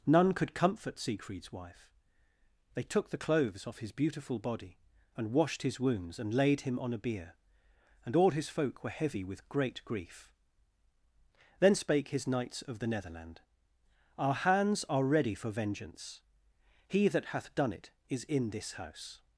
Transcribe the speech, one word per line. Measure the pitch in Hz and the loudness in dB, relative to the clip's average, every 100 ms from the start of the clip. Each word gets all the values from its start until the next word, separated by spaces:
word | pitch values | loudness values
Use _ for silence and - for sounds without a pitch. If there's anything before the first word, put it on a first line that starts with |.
None | - 165 185 | 8 6 6
could | 180 151 | 4 -2
comfort | - 175 220 131 - | 2 2 2 -8 -6
Siegfried's | - 101 - 92 - | -6 -6 -6 -10 -10
wife. | 95 90 - - _ _ _ _ _ _ _ _ | -12 -14 -18 -20 _ _ _ _ _ _ _ _
They | - | -8
took | 143 208 - | -2 -2 0
the | - | -6
clothes | - 156 120 95 - | 2 4 2 -2 -12
off | - | -10
his | 110 | -10
beautiful | - 156 147 - 120 | -2 -2 -2 -4 -4
body, | 117 113 92 - _ _ _ | -2 -6 -8 -18 _ _ _
and | - 110 | -6 0
washed | 131 151 - | 2 2 0
his | 135 120 | -4 0
wounds | 131 110 87 82 | 0 0 -4 -6
and | 107 | -2
laid | 120 139 143 | 4 4 4
him | 135 123 | 0 -4
on | 127 | -2
a | 117 | -4
bier, | 120 107 82 _ _ _ _ _ _ _ | -4 -6 -8 _ _ _ _ _ _ _
and | - | 0
all | 143 185 | 4 4
his | 147 143 | 2 -4
folk | - 135 - | -2 -2 -2
were | 120 | -10
heavy | - 156 107 | -4 -4 -2
with | 92 95 _ | -6 -10 _
great | 143 127 - | -2 -2 -4
grief. | - 110 85 - - _ _ _ _ _ _ _ _ _ _ _ _ _ | -6 -8 -8 -18 -20 _ _ _ _ _ _ _ _ _ _ _ _ _
Then | 190 | 6
spake | 202 - 147 139 | 6 2 0 2
his | 139 | -4
knights | 131 127 123 - | 0 -2 -2 -8
of | - 110 | -10 -4
the | 117 | -2
Netherland, | 110 92 82 82 82 _ _ _ _ _ _ _ - | -2 -6 -12 -14 -18 _ _ _ _ _ _ _ -2
"Our | 139 | 0
hands | 131 185 190 202 208 | 2 4 4 4 0
are | - 139 | 0 0
ready | 135 151 127 | 4 4 2
for | 95 117 | -2 -6
vengeance. | 107 104 98 78 - - - _ _ _ _ _ _ _ | -4 -4 -4 -8 -14 -16 -16 _ _ _ _ _ _ _
He | 196 202 | 2 4
that | 151 | 2
hath | - 135 - | -2 -8 -4
done | - 131 | 0 0
it | 87 - _ _ | -2 -12 _ _
is | 131 | -8
in | - 143 113 | -2 0 0
this | 104 - | -4 -8
house." | - 82 - - - _ | -10 -12 -12 -16 -18 _